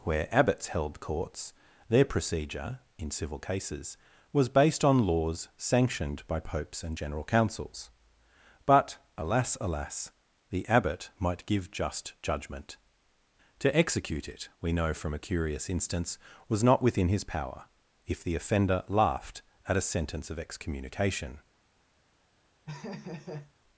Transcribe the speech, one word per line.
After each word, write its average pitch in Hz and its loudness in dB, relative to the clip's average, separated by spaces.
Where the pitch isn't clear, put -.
Where 80 -2
Abbots 120 2
held 76 -4
courts, - -6
their 131 6
procedure, 78 -4
in 76 -6
civil 73 -6
cases, 85 -8
was 139 4
based 143 6
on 131 6
laws 82 0
sanctioned 107 0
by 82 -2
popes - -6
and 80 -4
general 76 -6
councils. - 0
But, - 6
alas 110 0
alas! 76 -6
the 92 -4
Abbot 101 2
might 90 -2
give 98 -2
just - -6
judgment; 71 -6
to 139 2
execute 110 0
it, - -14
we 85 0
know 82 2
from 76 -4
a 76 -8
curious 80 -2
instance, 87 -4
was 107 0
not 123 8
within 107 4
his 95 2
power, - -8
if - -6
the 85 -2
offender 95 2
laughed 95 0
at 95 2
a 92 2
sentence - -4
of 78 -8
excommunication. 71 -4